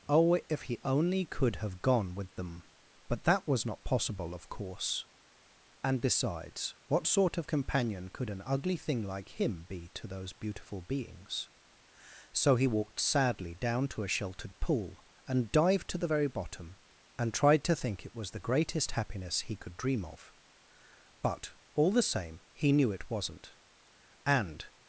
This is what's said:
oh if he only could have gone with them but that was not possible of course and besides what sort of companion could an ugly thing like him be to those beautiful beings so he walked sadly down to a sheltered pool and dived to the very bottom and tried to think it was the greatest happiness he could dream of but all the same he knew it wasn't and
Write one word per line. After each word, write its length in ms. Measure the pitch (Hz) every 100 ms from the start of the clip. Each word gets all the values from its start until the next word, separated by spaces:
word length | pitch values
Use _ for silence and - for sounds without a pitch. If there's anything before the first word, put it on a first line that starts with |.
| -
oh 320 | 151 170 175 -
if 140 | 151
he 160 | - 117
only 420 | 135 139 175 190
could 320 | 175 - 123 -
have 240 | 107 92
gone 340 | 120 120 95
with 200 | 92 92
them 340 | - 87 85 - - _ - -
but 160 | 123
that 220 | - 190 -
was 180 | 131
not 180 | 117 -
possible 500 | - 123 - 95 85
of 160 | 87 -
course 560 | - 98 92 - - - - _ _ - - - _
and 180 | 135 131
besides 720 | 123 - 117 85 80 - - - -
what 200 | 156 170
sort 300 | - 190 -
of 120 | 151
companion 640 | 151 135 143 120 95 92
could 220 | - 113
an 120 | 95
ugly 320 | 95 139 165 180
thing 260 | - 123
like 380 | 98 95 92 -
him 260 | 180 85
be 240 | 85 92 85
to 120 | - -
those 260 | 95 92
beautiful 480 | - 107 104 - 98
beings 680 | 87 139 117 85 95 - - - _ - _ - - - -
so 240 | - 143 123
he 100 | 131
walked 340 | 107 107 -
sadly 540 | - 143 127 - 85
down 340 | 85 120 120 135
to 140 | -
a 60 | 98
sheltered 500 | - 98 - 101 -
pool 440 | - 131 87 85 - - -
and 260 | 127 113
dived 360 | 151 175 190 -
to 100 | 175
the 100 | 165
very 220 | 151 143
bottom 500 | - 87 - 85 92 _ - _ -
and 140 | 117
tried 300 | - 143 151
to 100 | -
think 300 | 165 123 98
it 100 | -
was 180 | 117 101
the 80 | 101
greatest 520 | - 131 165 160 -
happiness 480 | - 107 101 90 -
he 160 | - 107
could 200 | - 87
dream 280 | 127 127
of 300 | 80 76 - - - - _ - - - - -
but 320 | 120 82 - - _
all 180 | - 160
the 100 | 226
same 380 | - 101 85 82 -
he 200 | - 147
knew 180 | 143 123
it 180 | 95 -
wasn't 460 | 110 - 80 - - _ _ _ - - - -
and 400 | 139 92 76 - -